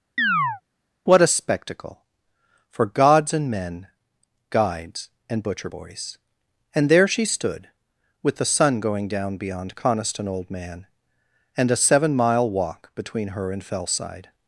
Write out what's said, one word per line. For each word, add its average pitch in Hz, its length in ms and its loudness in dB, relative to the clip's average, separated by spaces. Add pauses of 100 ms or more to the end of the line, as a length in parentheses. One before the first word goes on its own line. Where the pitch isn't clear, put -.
(1080)
What 180 140 8
a 165 60 8
spectacle - 720 -6 (680)
for - 160 0
gods 147 480 4
and 151 160 -2
men, 90 380 -6 (640)
guides 87 580 -2 (200)
and 113 120 -2
butcher 98 280 -6
boys. 85 500 -14 (580)
And 147 160 2
there 175 160 8
she 226 200 -2
stood 92 420 -6 (540)
with 147 140 0
the 131 100 -2
sun 139 340 2
going 104 300 -4
down 98 260 -4
beyond 95 400 -8
Coniston 107 520 -2
Old 95 220 -6
Man, 87 360 -10 (720)
and 127 120 2
a 123 60 4
seven 143 400 2
mile 117 340 2
walk 92 460 -6
between 104 400 -6
her 95 160 -4
and 98 100 -8
Fellside. 90 680 -8 (180)